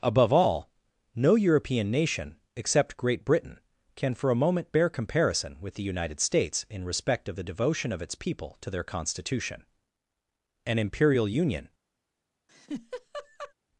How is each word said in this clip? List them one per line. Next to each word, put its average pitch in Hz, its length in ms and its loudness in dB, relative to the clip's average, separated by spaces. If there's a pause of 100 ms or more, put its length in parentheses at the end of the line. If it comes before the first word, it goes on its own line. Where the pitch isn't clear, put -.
Above 120 300 4
all, 123 380 2 (420)
no 139 220 4
European 139 560 2
nation, 120 460 -2 (180)
except - 420 0
Great 123 260 -2
Britain, - 360 0 (360)
can 131 200 -2
for 135 160 0
a 120 40 4
moment 165 360 0
bear 165 180 4
comparison 101 720 -2
with 98 140 -10
the 107 80 -8
United 87 360 -4
States - 520 0
in 95 120 -8
respect 90 460 -2
of 90 80 -8
the 92 80 -8
devotion 113 480 -2
of 85 100 -4
its 82 140 -10
people - 460 -8
to 101 100 -8
their 90 140 -4
Constitution. - 800 -6 (1000)
An 117 140 0
imperial 120 480 2
union 110 420 -2 (2000)